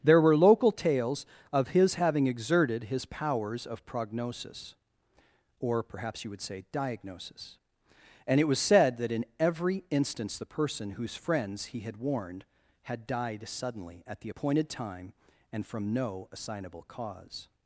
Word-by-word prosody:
There 160 +2 +10
were 160 -1 +8
local 215 +8 +9
tales 140 - 0 0.3
of 135 -3 +2
his 185 0 +5
having 160 -5 +3
exerted 120 -1 +2
his 130 +2 -4
powers 120 -6 -4
of 115 - -10
prognosis, 120 0 -7 0.8
or 120 -2 -1
perhaps 110 +2 -8
you 110 - -9
would 100 -1 -13
say 95 -2 -8
diagnosis; 95 - -8 0.7
and 130 +2 +4
it 155 - +4
was 135 -2 +3
said 130 - +7
that 120 -1 -3
in 115 0 -2
every 175 +3 +1
instance 140 -7 -1
the - - -9
person 130 -9 -3
whose 115 +2 -7
friends 110 -12 -2
he 120 - -9
had 110 0 -10
warned 110 -9 -5 0.4
had 120 -2 -8
died 120 -4 -5
suddenly 90 -9 -8
at 105 - -11
the 110 - -10
appointed 145 +7 0
time, 95 -7 -9 0.4
and 110 -2 -6
from 110 -1 -4
no 110 -8 -4
assignable 95 -6 -10
cause. - - -11
120 Hz, 155 wpm, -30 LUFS, 105-145 Hz, 0.8 s, There